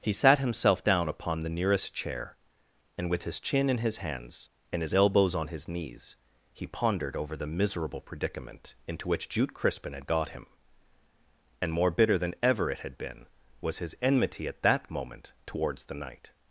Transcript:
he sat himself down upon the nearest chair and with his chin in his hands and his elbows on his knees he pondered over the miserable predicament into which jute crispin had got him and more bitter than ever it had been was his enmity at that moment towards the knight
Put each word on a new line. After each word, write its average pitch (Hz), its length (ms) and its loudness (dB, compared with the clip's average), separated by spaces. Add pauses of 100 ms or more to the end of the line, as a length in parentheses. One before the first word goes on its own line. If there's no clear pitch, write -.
he 104 120 0
sat 139 260 6
himself 117 440 2
down 90 240 2
upon 80 340 -4
the 80 80 -2
nearest 92 440 0
chair 62 420 -8 (640)
and 90 100 -4
with 87 160 0
his - 160 -4
chin 139 300 2
in 127 80 2
his 113 200 -2
hands 64 520 -8 (240)
and 85 80 0
his 80 140 -2
elbows 98 400 6
on 80 140 -2
his 80 180 -8
knees 80 480 -8 (380)
he - 120 -8
pondered 90 500 -2
over 76 220 -4
the 76 100 -4
miserable 80 540 0
predicament 71 720 -8 (140)
into 85 200 -6
which 85 220 0
jute 117 240 0
crispin - 400 -2
had 69 140 -10
got 80 220 0
him - 180 -14 (1120)
and 85 100 0
more 85 200 4
bitter 107 260 4
than 87 240 -2
ever 107 300 2
it 67 80 -6
had 67 180 -10
been 58 300 -12 (340)
was 82 160 -2
his 85 240 -6
enmity 123 460 2
at - 160 -8
that 120 260 2
moment 64 440 -8 (120)
towards 76 400 -4
the 78 100 -10
knight 67 360 -10 (200)